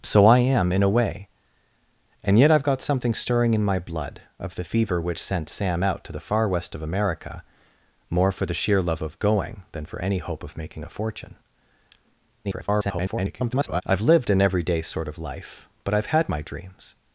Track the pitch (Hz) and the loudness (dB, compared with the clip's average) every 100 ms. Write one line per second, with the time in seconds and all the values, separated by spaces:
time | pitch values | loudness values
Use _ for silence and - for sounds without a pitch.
0 | - 104 101 123 127 131 90 95 98 113 | 6 8 8 6 4 2 2 4 4 4
1 | 104 80 101 _ _ _ _ _ _ _ | 0 -4 -14 _ _ _ _ _ _ _
2 | _ _ - 104 147 151 139 135 - 135 | _ _ 4 6 6 4 2 -2 -2 0
3 | 120 113 - 120 117 110 104 95 87 82 | 0 -2 0 2 2 2 0 -2 -4 -6
4 | 73 - - _ 90 - 87 113 110 87 | -6 -10 -20 _ -10 -8 -2 -2 0 0
5 | 85 82 - 92 78 - 98 87 98 - | -2 -4 -2 -4 -2 -2 0 0 0 -2
6 | - - - 107 110 90 - 78 78 95 | -8 -10 -2 0 2 0 -4 -8 -4 -2
7 | 104 82 76 - - _ _ _ _ _ | -2 -4 -8 -14 -16 _ _ _ _ _
8 | _ 87 95 - 87 85 - 101 87 80 | _ 2 2 0 -4 -2 0 2 2 -2
9 | 78 - 101 107 90 - - 80 76 - | -6 -2 0 0 -2 -10 -12 -10 -8 -6
10 | 92 95 - 80 73 - 80 - 73 - | -2 -2 -4 -8 -8 -10 -10 -10 -10 -6
11 | 110 - - - _ _ _ _ _ _ | -6 -6 -16 -20 _ _ _ _ _ _
12 | _ _ _ _ 101 - - 104 101 95 | _ _ _ _ -6 -6 -2 0 0 -2
13 | 92 113 92 - 120 131 - 87 - 95 | -2 -2 -4 -2 -2 -2 -2 -4 0 0
14 | 117 165 117 95 98 90 82 82 - 87 | 4 4 4 4 4 2 0 -2 -2 -4
15 | 78 73 78 69 - - - _ - 104 | -6 -6 -8 -8 -14 -20 -20 _ -2 -2
16 | - 160 165 76 - 101 95 - - - | 2 0 0 -4 -6 -12 -14 -18 -20 -20
17 | _ | _